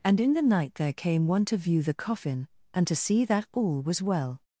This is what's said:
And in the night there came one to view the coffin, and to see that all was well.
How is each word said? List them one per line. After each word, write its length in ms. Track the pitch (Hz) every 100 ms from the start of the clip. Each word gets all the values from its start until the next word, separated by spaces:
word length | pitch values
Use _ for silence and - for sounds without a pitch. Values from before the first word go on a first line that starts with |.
And 160 | 196 196
in 140 | 254
the 80 | 311
night 340 | 285 190 143
there 180 | - 151
came 340 | 139 175 165 165
one 180 | 190
to 120 | 208 208
view 260 | 170 165
the 100 | 151
coffin, 540 | 147 - 226 151 127 135 - -
and 140 | 185 170
to 80 |
see 280 | 156 - 214
that 200 | 247 208 208
all 280 | 247 208 139
was 200 | 143 175
well. 400 | 190 180 127 127 _ _